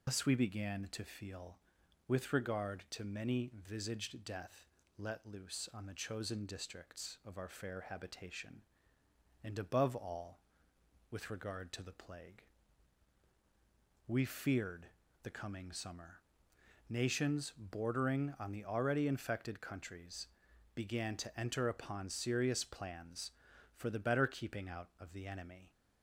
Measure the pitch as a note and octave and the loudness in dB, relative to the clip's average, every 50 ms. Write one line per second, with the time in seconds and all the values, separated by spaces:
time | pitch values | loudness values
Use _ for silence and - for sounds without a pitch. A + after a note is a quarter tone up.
0 | _ - - - - D3 C3 A#2+ B2 G2+ F#2 G#2+ G#2 G2+ G2+ G2 G2 F#2+ - - | _ 0 0 4 6 6 8 8 6 4 4 0 0 0 0 -2 -2 -4 -6 -8
1 | G2+ - - - G#2 G2 F#2+ F2+ F2+ F2 F2+ _ _ _ _ _ _ _ - _ | -8 -10 -10 -10 -8 -8 -8 -8 -10 -12 -14 _ _ _ _ _ _ _ -20 _
2 | _ - B2 C3 - - - C3+ A2+ A#2 A2 G#2+ G#2 G2+ G2+ F#2+ - _ - - | _ 4 4 4 4 4 4 4 4 4 2 2 2 0 -2 -4 -6 _ -6 -4
3 | G#2+ G2+ G2+ G#2 A2 A#2+ B2+ B2 A#2+ B2+ B2 G#2 F2 F2+ G#2+ A2 F#2+ A2 A#2 G#2+ | -4 -2 -2 0 0 2 2 2 0 -2 -8 -14 -10 -6 -6 -4 -2 -2 -2 -2
4 | G#2 - - A2 G2+ - G2+ F#2 F2 - - - - _ _ _ _ _ _ - | -4 -6 -8 -8 -6 -6 -6 -6 -6 -8 -14 -20 -20 _ _ _ _ _ _ -6
5 | G2+ G#2+ A2 G#2+ - A2 G#2 G2 F#2 F2+ - - - - - G#2+ G2 G2 F#2+ - | -4 -4 -4 -4 -8 -10 -10 -10 -8 -8 -6 -6 -6 -6 -8 -8 -8 -8 -6 -6
6 | - - A2+ A2 A2 F#2+ A2+ G#2+ G#2 F#2+ G2 F#2+ - - - F2+ - _ - - | -4 -4 -2 -2 0 0 0 -2 -2 -4 -4 -6 -6 -8 -8 -14 -14 _ -10 -8
7 | - - - - _ G#2+ F#2 F#2+ F#2 F2+ - - - F#2+ F#2 F#2+ - - G2 F2+ | -8 -8 -8 -12 _ -10 -8 -6 -8 -8 -8 -6 -6 -4 -4 -4 -4 -6 -6 -6
8 | F#2 F2+ - - F#2 F2 - - - - - - _ _ _ _ _ _ _ _ | -6 -8 -8 -10 -10 -8 -8 -8 -8 -10 -14 -18 _ _ _ _ _ _ _ _
9 | _ _ _ _ _ _ _ _ - G2 G#2 G#2+ G2+ F2+ - B2+ C#3 C3 A#2+ A#2 | _ _ _ _ _ _ _ _ -8 -4 -2 -2 0 4 6 6 6 6 4 -2
10 | G2+ F2+ F2 E2+ F2 F2 - - _ _ _ _ _ _ _ _ _ _ _ - | -4 -4 -4 -4 -6 -8 -14 -20 _ _ _ _ _ _ _ _ _ _ _ -20
11 | - _ - G#2+ - - A2 F2+ - G#2 F#2+ F#2 F#2 E2+ - - F#2+ F2+ - - | -14 _ -8 -8 -4 -6 -6 -4 -4 -4 -4 -4 -6 -8 -8 -10 -10 -10 -12 -14
12 | - - F#2 E2+ E2+ E2+ G2 - - - _ _ _ _ _ _ _ _ _ _ | -14 -12 -12 -12 -12 -16 -18 -20 -20 -20 _ _ _ _ _ _ _ _ _ _
13 | _ _ _ _ _ _ _ _ _ _ _ _ _ _ _ _ _ _ _ _ | _ _ _ _ _ _ _ _ _ _ _ _ _ _ _ _ _ _ _ _
14 | _ - A2+ B2+ C3+ - - - - C#3+ C3+ A#2+ G#2 F#2 F2 E2+ E2+ - - _ | _ 4 4 4 4 4 0 2 4 6 6 6 4 2 -4 -8 -12 -18 -20 _
15 | _ _ _ _ - - - - - G#2+ F#2+ F#2 F#2 F2+ F2 - - F#2+ F2 F2 | _ _ _ _ -10 -10 -8 -6 -6 -4 -4 -6 -6 -6 -6 -6 -6 -6 -8 -10
16 | E2+ F2 F2 - _ _ _ _ _ _ _ _ - - - - - - A2+ A#2+ | -12 -14 -18 -20 _ _ _ _ _ _ _ _ -20 -20 -20 -20 -8 -2 2 4
17 | B2 B2+ A#2+ - D3 C#3+ D3 D3 C#3+ - - - A2 F#2+ - G#2+ A2 A#2 A#2 C3 | 4 4 4 4 4 4 4 2 0 -4 -8 -10 -12 -6 -2 0 0 2 4 4
18 | C3 C3 C3+ C#3 C#3+ C#3+ C3+ - G#2+ G2 G2+ G#2 G2 F#2 G#2+ A#2 B2+ C#3 C#3+ D3 | 4 4 4 4 2 0 -2 -4 -4 -4 -4 -4 -2 2 4 4 6 6 6 6
19 | D3 C#3+ C#3 B2+ - - A#2 - - A#2 G#2+ - - - G2+ F#2+ - - F#2+ F2 | 6 4 4 2 4 2 0 2 0 -6 -6 -4 -6 -6 -6 -6 -6 -8 -10 -12
20 | E2+ F2 - - - - - _ _ - - - - - _ A#2 A2+ G2 A#2+ A#2 | -12 -10 -10 -10 -10 -10 -14 _ _ -20 -20 -20 -20 -8 _ -4 -2 0 2 2
21 | A2+ A2 G#2+ - - A#2 - - A#2 A#2+ - C3+ B2 A#2+ A2+ - - - G#2 G2+ | 2 2 0 -2 -4 -6 -2 -2 -2 0 2 4 4 4 2 2 -4 -4 -2 -2
22 | F#2+ F#2 - - - A#2+ A#2+ B2 B2 B2+ A#2+ - - - - - G2+ F#2 F2 E2+ | -2 -2 -4 -2 0 2 4 6 6 6 4 2 0 -4 -4 -6 -4 -4 -4 -6
23 | E2+ E2+ F2 - - - - - - - - - - - _ - - A#2 G#2+ A2 | -8 -10 -8 -8 -8 -8 -10 -16 -20 -20 -20 -20 -20 -20 _ -2 -2 0 0 2
24 | G2+ A#2+ A#2+ B2+ C3+ C3 - - A2+ G#2+ - G2+ F#2+ F#2 F2 E2+ F2 - _ - | 4 6 6 8 6 4 2 -4 -6 -4 -4 -4 -4 -4 -4 -6 -6 -10 _ -14
25 | G#2 F2 E2+ G2 F#2+ F#2+ G2 G2 F2 F2 F2+ F#2 F#2+ - _ _ _ _ _ _ | -12 -10 -8 -8 -6 -6 -6 -6 -8 -10 -12 -16 -18 -20 _ _ _ _ _ _